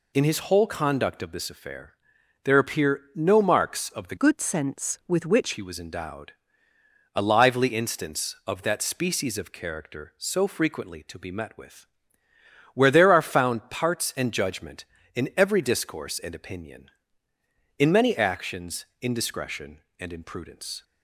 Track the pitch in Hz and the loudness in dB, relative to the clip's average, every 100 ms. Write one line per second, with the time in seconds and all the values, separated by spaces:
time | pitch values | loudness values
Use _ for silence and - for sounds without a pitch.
0 | _ 139 147 156 - 196 214 - 147 139 | _ 2 2 0 2 4 4 0 0 2
1 | 101 - 90 87 - - - 67 73 _ | -2 -4 -10 -8 -10 -12 -14 -14 -16 _
2 | _ _ _ _ 135 139 135 151 143 139 | _ _ _ _ 4 4 4 0 0 0
3 | _ 170 160 214 190 139 82 - - - | _ -2 4 4 6 2 2 -4 -8 -10
4 | 92 - 285 - - 165 139 - - - | -12 0 0 0 -4 -2 -4 -6 -8 -8
5 | - 170 165 196 - - 92 87 85 85 | -2 -2 2 0 0 -10 -10 -12 -10 -8
6 | 80 71 73 _ _ _ _ _ _ _ | -10 -12 -18 _ _ _ _ _ _ _
7 | _ 107 101 110 127 123 127 110 117 - | _ -4 2 6 6 4 0 0 -6 -6
8 | 85 78 - - - 90 110 104 - - | -8 -8 -8 -8 -10 -6 -4 -4 -4 -4
9 | 180 170 - 101 90 - 87 78 - 78 | -4 -4 -6 -6 -10 -12 -10 -10 -14 -16
10 | 73 _ - 185 196 - 160 - 98 82 | -18 _ -6 -2 -2 0 -2 -2 -12 -14
11 | - 92 92 95 107 - 67 - _ _ | -16 -14 -10 -8 -10 -12 -20 -20 _ _
12 | _ _ _ _ _ - - - 135 151 | _ _ _ _ _ -20 -14 4 6 8
13 | 190 170 - 147 127 113 - - 165 175 | 8 8 6 2 2 0 -6 -2 -2 -2
14 | - - 123 107 95 - 80 76 - _ | -4 -2 -2 0 -2 -4 -14 -18 -20 _
15 | _ - 139 - 196 208 123 107 - 80 | _ -4 -4 2 2 2 0 -2 -4 -10
16 | 71 - 85 82 - 90 76 64 - _ | -10 -8 -10 -14 -12 -14 -14 -20 -20 _
17 | _ _ _ _ _ _ _ _ 147 202 | _ _ _ _ _ _ _ _ 4 6
18 | 247 196 101 92 - 90 87 - - _ | 4 2 0 0 -8 -10 -10 -12 -14 _
19 | 123 117 - - 73 - 71 78 _ _ | -4 -2 -4 -6 -10 -10 -14 -18 _ _
20 | 87 85 82 92 76 - - - _ _ | -12 -12 -12 -14 -14 -16 -14 -14 _ _